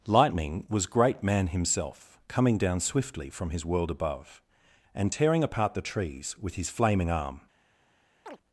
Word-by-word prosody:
Lightning 80 +2 +4
was 105 -4 0
Great 120 +3 +3
Man 100 -1 +2
himself 85 0 -2
coming 125 -3 +3
down 90 -2 +1
swiftly 110 - -2
from 85 +4 -7
his 85 -1 -5
world 85 0 -1
above, - - -6 0.5
and 100 0 0
tearing 155 +1 +3
apart 110 -7 0
the 95 - -4
trees 75 -10 -5
with - - -7
his - - -4
flaming 100 -7 +2
arm. 70 -5 -4
95 Hz, 150 wpm, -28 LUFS, 85-110 Hz, 0.5 s, Lightning